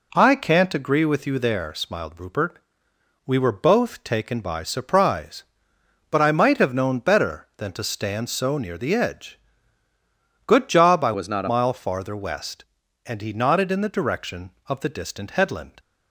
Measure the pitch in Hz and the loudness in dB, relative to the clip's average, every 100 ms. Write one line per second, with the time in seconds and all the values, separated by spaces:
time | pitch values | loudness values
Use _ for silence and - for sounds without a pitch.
0 | _ - 226 269 - 160 185 151 131 143 | _ 4 4 4 2 2 4 -2 0 0
1 | 160 147 143 135 120 104 78 - - 85 | 0 -2 -2 -2 -2 -2 -6 -10 -10 -8
2 | 80 85 92 - 170 _ _ _ _ _ | -10 -12 -8 -4 -6 _ _ _ _ _
3 | _ _ - 131 127 101 156 214 240 - | _ _ -2 0 0 2 4 4 2 -8
4 | - 110 - 120 98 82 85 - - 190 | -4 -4 -2 -6 -4 -6 -6 -8 2 2
5 | 185 87 73 - _ _ _ _ _ _ | 4 0 -10 -20 _ _ _ _ _ _
6 | _ 156 151 156 233 190 160 123 131 127 | _ 2 2 4 2 4 0 2 0 0
7 | 175 202 104 73 _ _ 104 - 107 - | 2 2 2 -4 _ _ -8 -6 -8 -6
8 | 101 104 117 - 131 147 95 85 127 226 | -4 -4 -6 -4 -2 -2 -6 -6 -2 -2
9 | 135 - - - _ _ _ _ _ _ | -2 -6 -20 -20 _ _ _ _ _ _
10 | _ _ _ _ - 254 - 170 170 180 | _ _ _ _ 4 4 6 6 6 6
11 | 123 101 90 101 95 120 123 120 - 92 | 2 -2 -4 -2 0 2 0 -2 -6 -6
12 | 95 104 98 76 - - - _ _ _ | -6 -8 -6 -6 -10 -16 -20 _ _ _
13 | - 110 107 107 127 170 185 190 208 202 | -12 -8 -8 0 2 2 0 -2 -2 -2
14 | 127 90 - 90 92 _ - 139 143 117 | -2 -4 -8 -12 -14 _ -8 -6 -6 -8
15 | 85 - 101 - 190 90 71 _ _ _ | -12 -12 -6 -2 -2 -4 -12 _ _ _
16 | _ | _